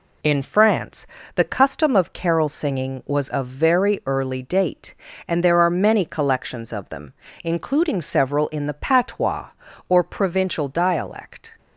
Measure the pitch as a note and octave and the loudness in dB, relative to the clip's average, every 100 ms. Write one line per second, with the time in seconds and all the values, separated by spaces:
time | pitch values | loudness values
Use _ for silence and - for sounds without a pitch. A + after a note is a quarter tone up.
0 | _ _ D3+ C#3+ C#3 G#3 A3 C#3 A2 - | _ _ -2 0 0 2 4 2 -4 -10
1 | - - - - - - C4 - D4+ A#3 | -10 -18 -6 -2 -2 2 2 2 2 2
2 | E3+ - F3+ E3 D3+ - D3 C3+ C3 C3+ | 0 -4 0 2 2 0 -2 -2 -4 -6
3 | - C#3+ C3+ C3+ B2+ C3 D#3+ F3 G3+ G3+ | -2 -2 0 -4 -4 0 2 4 2 0
4 | - C3+ C3+ C3 B2+ F#3 F3+ - - - | -2 -2 -2 -6 -2 0 0 -4 -12 -12
5 | - - - E3+ F3 E3+ E3+ F3 G#3+ A3 | -20 -18 -4 0 4 4 4 4 2 2
6 | E3+ - C#3+ B2+ - A#2+ A2+ A2 - D2 | 0 -2 0 0 -2 -8 -6 -8 -8 -12
7 | D2+ _ - - E3 E3 - C#4+ E4+ G3+ | -12 _ -20 -10 -4 -4 0 0 2 0
8 | - D#3+ C3 C#3+ D3+ D3+ D3 C#3+ - C4 | 0 0 2 0 -2 -2 -4 -6 0 0
9 | - - A2 D2+ - _ - - _ F3+ | 0 -2 -2 -2 -10 _ -20 -20 _ 2
10 | F3 - F#3+ F3 F#3 - C#3+ D3+ F3+ D#3+ | 2 -2 -2 0 -2 -2 -2 0 0 0
11 | G2+ - - - - - _ | -4 -10 -16 -18 -20 -20 _